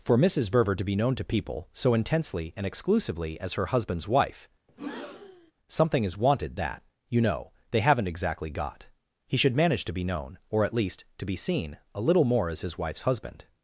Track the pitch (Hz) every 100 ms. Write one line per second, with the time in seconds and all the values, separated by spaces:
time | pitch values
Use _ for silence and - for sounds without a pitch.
0 | - 120 185 - 104 123 101 95 98 98
1 | 120 120 95 110 - 67 - - 131 113
2 | 107 160 151 87 82 - 98 - - 220
3 | - 85 80 80 92 - 92 131 107 87
4 | 90 131 95 - - _ _ _ - -
5 | - - 403 - _ _ _ - 160 147
6 | 101 90 123 139 76 64 76 52 _ _
7 | _ 117 113 69 - _ _ 113 120 123
8 | 92 80 87 78 80 80 71 - - _
9 | _ _ _ 131 139 123 170 120 - 87
10 | 90 87 67 90 _ 107 104 120 95 -
11 | - - 95 95 - 170 80 73 _ 101
12 | 120 175 127 120 87 80 90 85 82 78
13 | - 123 60 - - _